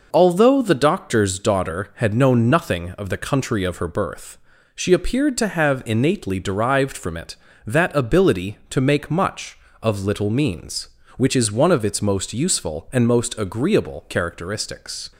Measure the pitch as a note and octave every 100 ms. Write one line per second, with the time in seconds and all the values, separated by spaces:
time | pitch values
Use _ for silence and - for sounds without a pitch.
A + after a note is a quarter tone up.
0 | _ D#3+ F3+ F3 A#3+ C#4 A3 C3+ D3 F#3
1 | - A#2 G2+ F#2 A2+ F#2+ F2 E2 - -
2 | A2+ A2 C3+ B2 A#2 E3 - F2 F2 -
3 | G2+ G2 - C#3 - G#2+ F2+ E2+ E2+ G#2+
4 | F2 - - - _ _ _ - - F3
5 | - B3 D4 A#3+ G#3+ E3 D3+ C3 - A2
6 | C#3+ G#3 - F#2+ F#2+ G2 A#2 C#3 C3+ -
7 | F2+ E2 - - _ - - C#3+ F3+ D3
8 | A#2 E3+ F#3 F#2 F#2+ - - - C3 D3
9 | - D#3 F#3+ - - - - _ A2 G2+
10 | G2 G2+ G#2 A#2+ D3 D#2+ - - - _
11 | - - C3 C3+ A2 G#2 E3+ D3+ G#2 -
12 | G#2 G2 - G#2+ F3+ - E2+ D#2 - C3
13 | A#2 A#2+ A2+ - G2 A2 D#3+ F3 D2 C#2
14 | - - F2 - F2 G#2+ - - - -
15 | -